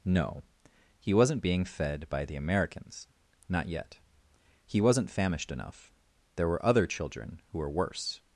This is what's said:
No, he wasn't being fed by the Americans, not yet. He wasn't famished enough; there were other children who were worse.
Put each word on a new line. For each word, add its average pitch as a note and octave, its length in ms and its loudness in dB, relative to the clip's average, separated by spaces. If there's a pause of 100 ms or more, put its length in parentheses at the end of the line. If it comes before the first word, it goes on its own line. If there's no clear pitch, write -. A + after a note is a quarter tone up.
No, F2+ 380 0 (580)
he G2+ 140 0
wasn't B2 300 4
being F2+ 200 2
fed D2+ 460 -4
by C#2+ 160 -2
the D2 100 -8
Americans, E2 720 -2 (400)
not F2+ 200 -2
yet. - 320 -8 (680)
He G#2 160 0
wasn't A#2+ 300 4
famished F#2+ 400 -2
enough; - 420 -12 (440)
there E2+ 100 2
were E2+ 180 -2
other A2+ 220 6
children - 520 -8 (120)
who E2 80 -4
were D2 100 -4
worse. - 520 -4 (140)